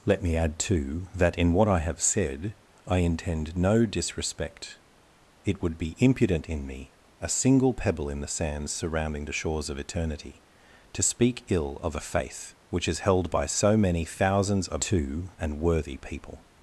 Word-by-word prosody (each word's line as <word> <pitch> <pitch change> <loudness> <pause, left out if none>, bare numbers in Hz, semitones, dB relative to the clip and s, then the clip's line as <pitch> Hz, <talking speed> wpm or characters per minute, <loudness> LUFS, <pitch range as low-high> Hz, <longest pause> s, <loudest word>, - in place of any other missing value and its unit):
Let 100 -1 +2
me 85 -3 0
add, 80 -1 -1
too, 85 +1 -1
that 85 -2 +2
in 85 -1 +4
what 110 +5 +5
I 95 -2 +5
have 80 0 -4
said 80 +11 +1 0.3
I 90 - +2
intend 80 -2 -1
no 100 +6 +4
disrespect. 85 -5 -5 0.7
It 100 - -2
would 85 -4 -3
be 85 0 -6
impudent 120 -11 +3
in 75 -4 -6
me, 65 0 -13 0.2
a - - -6
single 130 -1 +5
pebble 100 -9 -2
in 70 0 -7
the 70 - -8
sands 75 -2 -3
surrounding 80 -3 -3
the 70 - -8
shores 80 0 -3
of 70 - -7
eternity, 75 +1 -7 0.5
to - - -2
speak 120 -1 +2
ill 75 -7 -1
of - - -4
a - - -3
faith - - -5
which - - -2
is - - -1
held 90 -2 +3
by - - 0
so 105 +1 +4
many 90 -5 +3
thousands 95 +2 +1
of - - -2
too 80 +7 -1
and 75 -4 -5
worthy 80 -5 0
people. - - -14
85 Hz, 175 wpm, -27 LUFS, 75-95 Hz, 0.7 s, what